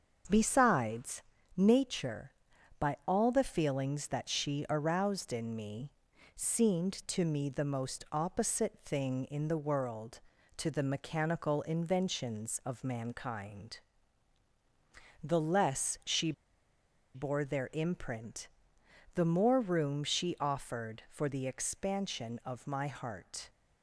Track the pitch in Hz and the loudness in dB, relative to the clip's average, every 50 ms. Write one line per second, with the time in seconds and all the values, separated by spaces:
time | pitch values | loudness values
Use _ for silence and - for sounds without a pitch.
0 | _ _ _ _ _ - 190 220 214 - - 277 254 233 185 139 117 107 113 117 | _ _ _ _ _ 2 4 4 4 4 6 6 6 6 6 4 2 0 -4 -6
1 | 127 - - - - - _ _ _ _ - 180 190 208 233 269 269 - - - | -8 -10 -12 -12 -14 -20 _ _ _ _ 0 4 8 8 8 8 6 2 -4 -6
2 | - 127 107 98 - 135 _ _ _ _ - - - - - - 151 143 143 - | -4 -6 -6 -8 -12 -16 _ _ _ _ -20 -20 -20 -20 -4 0 0 0 0 -2
3 | _ - 185 202 220 247 240 269 262 - - - 156 143 131 135 135 135 143 147 | _ 2 4 4 4 6 4 4 2 2 2 2 2 2 2 2 0 0 -2 -2
4 | - - - 123 - - - - - 147 143 143 151 - 151 151 143 160 170 185 | -2 -2 -4 -4 -2 -2 -4 -2 -2 -2 -2 -2 0 0 0 0 2 2 2 2
5 | 196 202 202 180 - - 240 233 233 226 226 220 214 208 208 220 - 143 _ _ | 2 0 0 -2 -4 -4 -4 -4 -4 -4 -4 -6 -6 -8 -8 -8 -10 -10 _ _
6 | _ _ _ - - - _ - - - - - 233 220 185 165 175 196 - - | _ _ _ -20 -20 -20 _ -4 -2 -2 4 4 6 6 4 2 0 -2 -2 -4
7 | - - - - 175 160 151 143 143 143 127 - 147 143 143 135 131 131 - - | -8 -4 0 0 2 2 2 0 0 -2 0 0 0 0 0 -2 -2 -4 -6 -10
8 | - - - 151 160 185 - - 220 - - - 226 196 - - - - 160 139 | -10 -4 -2 -2 -2 0 0 0 0 0 2 0 0 -2 -2 -8 -6 -2 -2 0
9 | 135 131 131 131 131 - 147 147 151 156 165 156 143 151 147 139 131 120 113 110 | 0 0 0 -2 -2 -4 -2 -2 0 0 0 0 0 0 0 2 0 -2 -4 -8
10 | 110 117 - - - - _ _ _ _ - - - 165 131 151 139 135 139 - | -10 -12 -14 -18 -20 -20 _ _ _ _ -12 -4 -4 -2 0 0 0 0 0 -2
11 | - - - 160 156 160 170 160 - 156 147 147 - - 160 165 170 160 185 185 | -4 -4 -2 0 2 2 0 0 0 0 0 0 0 -2 -2 -2 0 2 2 2
12 | 185 180 - - 135 120 110 107 110 110 - - - 127 127 - - 131 127 117 | 2 0 -2 -4 -4 -4 -4 -4 -4 -6 -6 -4 -4 -6 -6 -4 -4 -4 -4 -2
13 | 113 120 117 - - 131 117 104 98 104 104 101 107 113 - - _ _ _ _ | -4 -6 -8 -6 -6 -6 -6 -6 -8 -10 -12 -14 -14 -14 -16 -18 _ _ _ _
14 | _ _ _ _ _ _ _ _ _ _ _ _ _ _ _ _ _ _ _ - | _ _ _ _ _ _ _ _ _ _ _ _ _ _ _ _ _ _ _ -20
15 | - - - - - 139 165 165 156 156 175 202 190 147 135 - - - - - | -20 -20 -18 -14 -2 0 2 2 4 4 4 4 4 4 2 0 -2 -2 -4 -6
16 | - - - - - 160 - _ _ _ _ _ _ _ _ _ _ _ _ _ | -4 -2 0 2 2 0 -2 _ _ _ _ _ _ _ _ _ _ _ _ _
17 | _ _ - 131 147 139 143 143 147 135 147 139 127 - - 151 160 175 180 - | _ _ -10 -8 -4 -2 0 0 0 0 -2 -4 -4 -4 -4 -2 -2 -2 -2 -4
18 | - - 120 110 117 - - - - - _ _ _ _ _ _ _ _ - - | -4 -6 -6 -6 -8 -12 -12 -14 -16 -16 _ _ _ _ _ _ _ _ -20 -20
19 | - - - 175 175 165 170 180 202 240 254 262 233 180 180 165 151 143 143 147 | -20 -6 -2 0 2 2 4 4 4 6 4 4 2 2 2 2 2 2 0 -2
20 | 143 - - - 180 175 165 - 143 143 139 143 - - 131 117 113 110 110 - | -2 -2 -2 0 0 -2 -2 0 0 0 0 -2 -4 -6 -6 -6 -6 -8 -10 -14
21 | - - - - 151 143 139 135 131 131 - - - - - _ - 190 196 196 | -16 -20 -6 -4 -2 -2 -2 -2 -4 -4 -4 -4 -6 -6 -6 _ -2 -2 -2 -2
22 | 202 - - - 123 113 117 117 - 127 127 117 - 143 143 135 143 147 127 - | -2 -4 -6 -6 -6 -8 -8 -8 -6 -8 -8 -8 -6 -4 -4 -2 -2 -4 -6 -6
23 | - 123 104 90 - _ - - - - _ _ _ _ _ _ | -8 -8 -8 -8 -12 _ -12 -12 -12 -14 _ _ _ _ _ _